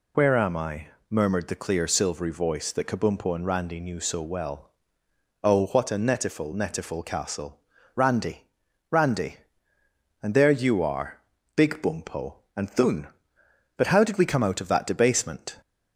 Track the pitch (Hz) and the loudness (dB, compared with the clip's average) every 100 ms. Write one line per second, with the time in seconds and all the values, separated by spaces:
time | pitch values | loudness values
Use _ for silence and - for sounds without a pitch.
0 | _ - 143 127 101 82 80 76 76 _ | _ 2 4 4 2 0 -4 -8 -14 _
1 | _ 110 101 92 85 92 - 92 82 - | _ 2 2 2 -2 -8 -2 0 0 0
2 | 95 85 85 80 85 76 - - 78 98 | 0 0 -6 -2 -2 -2 -4 -6 -6 0
3 | 107 98 95 85 90 90 87 85 90 85 | 0 0 -4 -4 -2 -2 -4 -8 -10 -6
4 | - 87 80 90 76 69 _ _ _ _ | -6 -6 -6 -6 -6 -10 _ _ _ _
5 | _ _ _ _ 104 98 98 131 - 101 | _ _ _ _ 4 4 4 0 0 -2
6 | 113 123 95 - 78 95 98 - - 82 | 0 0 -2 -6 -8 -4 -4 -6 -8 -10
7 | - 87 71 - 73 - _ _ _ - | -6 -6 -6 -10 -10 -14 _ _ _ 0
8 | 131 120 90 - _ _ _ _ _ 160 | 2 2 -2 -10 _ _ _ _ _ 2
9 | 151 101 76 - _ _ _ _ _ _ | 2 0 -4 -8 _ _ _ _ _ _
10 | _ _ 104 117 143 139 127 104 78 69 | _ _ 0 4 4 4 2 2 0 -2
11 | 71 - _ _ _ - 151 - 92 80 | -8 -12 _ _ _ 2 2 2 -4 -4
12 | - 82 69 - _ - 98 - 147 87 | -8 -8 -8 -12 _ -8 -4 2 2 0
13 | - _ _ _ _ _ _ - 127 185 | -8 _ _ _ _ _ _ -2 4 4
14 | 220 196 180 139 104 92 90 87 - 92 | 4 2 2 2 0 -2 0 0 0 2
15 | 120 120 - 78 - - _ _ _ | 4 4 -4 -10 -14 -18 _ _ _